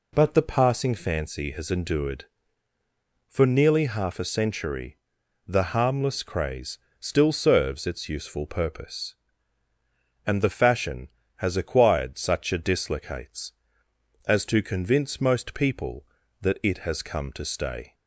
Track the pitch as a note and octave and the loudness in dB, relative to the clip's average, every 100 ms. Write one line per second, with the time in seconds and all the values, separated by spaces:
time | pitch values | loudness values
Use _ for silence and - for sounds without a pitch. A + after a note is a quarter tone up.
0 | _ - D3+ - - - B2+ A#2+ B2+ A2+ | _ 2 4 4 2 2 4 4 -2 -2
1 | - D#2+ D2+ - D2 C#2+ D2+ F2+ E2+ D#2 | -2 -2 -4 -6 -6 -6 -2 -2 0 0
2 | C#2 C2+ - _ _ _ _ _ _ _ | -2 -6 -12 _ _ _ _ _ _ _
3 | _ _ _ - C3+ C3 D3+ D#3 D3 G#2+ | _ _ _ 2 4 6 4 4 0 -2
4 | F#2+ - F2+ - A2 - D#2 C2+ B1+ _ | -4 -4 -4 0 -2 -2 -6 -6 -8 _
5 | _ _ _ _ - F#2 F2 A2+ B2 C3+ | _ _ _ _ -2 0 2 0 0 0
6 | C3+ - - F2+ C#2 C2 - - _ _ | -2 -4 -6 -4 -4 -6 -10 -14 _ _
7 | - C#3+ D3+ D3+ D#3 G#2+ C2+ C2+ F#2 E2+ | 0 4 4 4 4 4 2 -4 -6 -6
8 | - D2 - D2 D2+ - E2 - - - | -6 -8 -6 -8 -6 -4 -4 -6 -14 -12
9 | - _ _ _ _ _ _ _ _ _ | -12 _ _ _ _ _ _ _ _ _
10 | _ _ - G2+ G2 - B2 A#2+ - B1+ | _ _ -2 0 0 4 4 4 -4 -8
11 | C2 _ _ _ F#2 F2+ - B2+ A2+ E2 | -12 _ _ _ -2 -2 2 6 6 6
12 | C2 - - F2 - F2 F2 F2+ - C#2 | -2 -6 -2 -2 0 -2 0 -2 -2 -6
13 | - C2+ B1 - - _ _ _ _ _ | -6 -12 -10 -14 -14 _ _ _ _ _
14 | _ _ - G#2+ - A2 - F#2 F2+ C#3 | _ _ 0 0 2 0 0 -4 2 0
15 | C#3 - C3+ B2+ - - C#3 - C2+ A#1+ | 0 0 2 2 -2 -2 -2 -2 -8 -8
16 | _ _ _ _ F#2+ - G#2 F2+ - D#2 | _ _ _ _ -2 0 -2 -2 -4 -4
17 | - D#2 C#2 - D#2 - C#2 A#1+ A1+ _ | -4 -6 -6 -8 -8 -6 -6 -6 -14 _